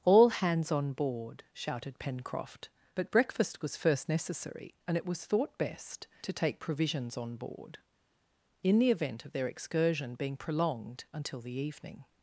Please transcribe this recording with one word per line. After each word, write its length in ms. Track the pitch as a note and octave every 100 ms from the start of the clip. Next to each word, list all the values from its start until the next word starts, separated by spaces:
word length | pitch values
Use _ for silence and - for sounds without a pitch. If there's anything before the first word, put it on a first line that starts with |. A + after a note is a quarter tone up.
"All 260 | - G#3 A#3+
hands 420 | - F3+ E3 D#3
on 220 | D3 C#3+
board," 500 | B2+ C#3+ A#2+ A2+ B2 -
shouted 460 | - - A#2+ C#3 B2+
Pencroft, 680 | - B2+ B2+ C3+ - - - _ _
but 160 | - F3+
breakfast 500 | A3 B3+ - F#3+ -
was 160 | D#3 -
first 320 | E3 C#3+ -
necessary, 640 | D#3+ - - - - - _ -
and 100 | E3+
it 80 |
was 220 | F3+ F3 -
thought 280 | G#3+ D4 -
best 480 | C#3+ D#3+ - - - _
to 100 | -
take 260 | - D#3+ -
provisions 580 | - D3 D#3 D3+ A#2+ B2
on 180 | A#2
board, 420 | A#2+ B2 - - - _ _ _ _ _ _ _ _
in 160 | F#3 G#3+
the 120 | B3+
event 340 | F#3 C#3 A#2
of 80 | C#3
their 160 | C#3 B2+
excursion 640 | - - D#3+ E3 D3+ B2+
being 220 | B2 C#3 C#3
prolonged 680 | - D#3 E3+ A#2+ G#2+ B2+ -
until 280 | D3+ D3 B2+
the 120 | A#2+
evening. 520 | B2 D3 - - - C#3 _